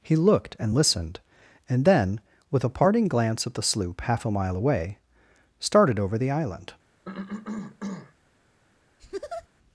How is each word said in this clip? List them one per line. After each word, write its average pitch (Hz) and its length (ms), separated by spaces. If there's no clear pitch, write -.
He - 140
looked 165 420
and 110 180
listened, 92 460
and 131 160
then, 110 360
with 135 140
a 123 60
parting 208 380
glance 117 380
at 120 100
the 107 60
sloop 90 400
half 117 220
a 110 80
mile 95 240
away, 101 440
started 156 400
over 101 200
the 131 120
island. 107 420